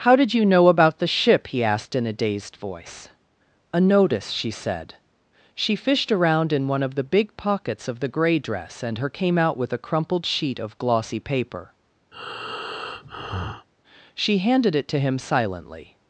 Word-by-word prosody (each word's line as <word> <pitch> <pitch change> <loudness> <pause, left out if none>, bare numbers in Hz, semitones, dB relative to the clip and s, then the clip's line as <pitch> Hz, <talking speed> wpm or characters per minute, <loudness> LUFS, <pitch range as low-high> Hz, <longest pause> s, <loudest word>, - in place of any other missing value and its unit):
"How 245 +1 +8
did 265 -4 +3
you 225 -3 +4
know 180 -2 +7
about 165 -3 +6
the 175 - -1
ship?" 225 +7 +4
he 125 -3 -2
asked 105 -1 -1
in 125 -4 -1
a 110 - -4
dazed 105 -2 -4
voice. 95 -4 -13 0.6
"A 170 - +1
notice," 195 +1 +4
she - - -2
said. - - -7 0.6
She 215 - 0
fished 265 +4 0
around 160 -5 +2
in 135 -2 0
one 135 0 -1
of 135 -1 -3
the 140 - -1
big 205 - 0
pockets 200 -7 -4
of 125 -2 -6
the 140 - -2
gray 160 +5 +1
dress 105 - -8
and 115 -3 -5
her 140 +4 -4
came 175 +3 -1
out 165 -2 +2
with 125 -1 -4
a 120 -1 -5
crumpled 165 +2 -2
sheet 140 -7 -1
of 110 -1 -10
glossy 115 -2 -1
paper. 125 0 -6 2.4
She 210 -2 +1
handed 230 0 +2
it 145 -3 -1
to 150 - -1
him 135 -1 0
silently. 90 -10 -4
150 Hz, 175 wpm, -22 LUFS, 120-185 Hz, 2.4 s, How